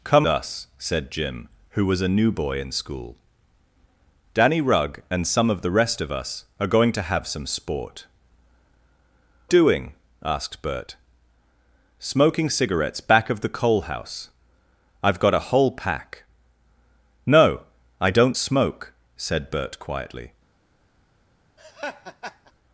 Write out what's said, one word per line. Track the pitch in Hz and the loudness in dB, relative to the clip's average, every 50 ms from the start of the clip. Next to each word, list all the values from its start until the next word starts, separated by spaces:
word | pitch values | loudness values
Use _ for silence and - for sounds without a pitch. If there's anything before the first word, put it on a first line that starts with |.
| _ | _
"Come | - 143 147 - | 6 4 6 6
us," | 82 76 64 - - - - - _ _ | 4 0 0 -2 -8 -14 -14 -16 _ _
said | _ - - 87 80 69 64 | _ -6 -4 -4 -4 -4 -4
Jim, | - 78 76 69 64 58 58 - - _ _ _ | -6 -6 -6 -6 -6 -10 -14 -16 -20 _ _ _
who | - 107 101 | -2 0 0
was | 92 92 90 | 2 2 0
a | 95 92 | 0 0
new | 92 104 110 113 | 2 4 2 2
boy | 92 90 76 69 67 69 | 2 0 -4 -4 -4 -6
in | 67 67 | -8 -8
school. | 64 - - - 73 65 60 60 57 _ _ _ _ _ _ _ _ _ _ _ _ _ _ _ _ _ _ _ _ _ _ _ _ | -8 -10 -8 -8 -10 -10 -10 -14 -16 _ _ _ _ _ _ _ _ _ _ _ _ _ _ _ _ _ _ _ _ _ _ _ _
"Danny | 110 113 135 160 165 | 2 4 4 4 0
Rugg | 147 131 110 82 73 73 73 - _ _ | 0 2 2 2 0 -2 -6 -14 _ _
and | 92 90 85 | -4 -4 -2
some | - - 120 117 117 | 0 0 0 2 2
of | 104 87 | 0 -2
the | - 90 | -2 0
rest | 87 107 117 113 - - | 2 2 0 0 -2 -6
of | 82 69 | -6 -6
us | 69 65 62 - - - - _ _ _ | -6 -8 -8 -10 -14 -16 -18 _ _ _
are | 101 | -2
going | 92 113 110 117 117 | 2 4 4 4 2
to | 110 110 | 0 -4
have | 87 76 98 80 - | -4 -2 -4 -4 -4
some | - - - 69 | -6 -10 -10 -8
sport." | - - - _ - 78 67 58 - - - - _ _ _ _ _ _ _ _ _ _ _ _ _ _ _ _ _ _ _ _ _ _ _ _ _ _ _ _ - | -8 -10 -10 _ -6 -6 -6 -6 -10 -14 -20 -20 _ _ _ _ _ _ _ _ _ _ _ _ _ _ _ _ _ _ _ _ _ _ _ _ _ _ _ _ 4
"Doing?" | 180 175 165 135 90 71 64 69 - _ _ _ _ _ | 4 6 6 6 4 2 -2 -12 -18 _ _ _ _ _
asked | - 78 76 73 - - - - | -6 -4 -4 -4 -6 -12 -14 -8
Bert. | - 76 67 62 - - - _ _ _ _ _ _ _ _ _ _ _ _ _ _ _ _ _ _ _ _ _ | -6 -6 -6 -6 -10 -12 -20 _ _ _ _ _ _ _ _ _ _ _ _ _ _ _ _ _ _ _ _ _
"Smoking | - - - 131 143 160 156 - 160 143 | -12 -4 2 4 4 4 4 0 -2 -2
cigarettes | - - 131 95 95 80 76 65 - - | 0 -2 0 0 0 -2 -2 -2 -6 -10
back | - - 110 113 110 - | 2 4 4 4 6 0
of | 120 104 | -6 -4
the | - 113 | -4 -6
coal | - - 127 117 110 101 - | -4 0 0 2 2 2 0
house. | - 69 57 53 - - - - - _ _ _ _ _ _ _ _ _ _ _ _ _ _ - | -4 -10 -10 -10 -12 -16 -16 -16 -18 _ _ _ _ _ _ _ _ _ _ _ _ _ _ 0
I've | 101 98 - | 0 2 4
got | - 101 92 | 2 4 4
a | 80 - - | 2 0 2
whole | - 135 139 127 | 2 4 4 2
pack." | - - - 98 80 65 - _ - - _ _ _ _ _ _ _ _ _ _ _ _ _ _ _ _ _ _ _ _ _ | 0 -2 -4 -4 -4 -4 -8 _ -20 -20 _ _ _ _ _ _ _ _ _ _ _ _ _ _ _ _ _ _ _ _ _
"No; | 123 139 160 151 98 67 - - _ _ _ _ _ _ _ | 4 6 6 6 6 2 -2 -10 _ _ _ _ _ _ _
I | 90 95 | -2 2
don't | 95 117 120 131 120 | 4 6 4 4 2
smoke," | - - - 135 139 117 80 - - - - _ _ _ _ _ | -2 -4 -2 0 2 2 0 -2 -8 -18 -20 _ _ _ _ _
said | - - - 85 78 71 69 | -14 -6 -4 -4 -4 -2 -4
Bert | - 73 65 - - _ | -6 -6 -6 -6 -10 _
quietly. | - - 69 67 62 - - 62 60 - _ _ _ _ _ _ _ _ _ _ _ _ _ _ _ _ _ _ _ _ _ _ _ _ _ _ - - _ - - 277 - - _ 185 - _ - - _ _ _ _ _ _ _ _ | -12 -8 -8 -8 -8 -10 -14 -16 -16 -18 _ _ _ _ _ _ _ _ _ _ _ _ _ _ _ _ _ _ _ _ _ _ _ _ _ _ -20 -20 _ -10 -10 -10 -10 -12 _ -20 -18 _ -16 -16 _ _ _ _ _ _ _ _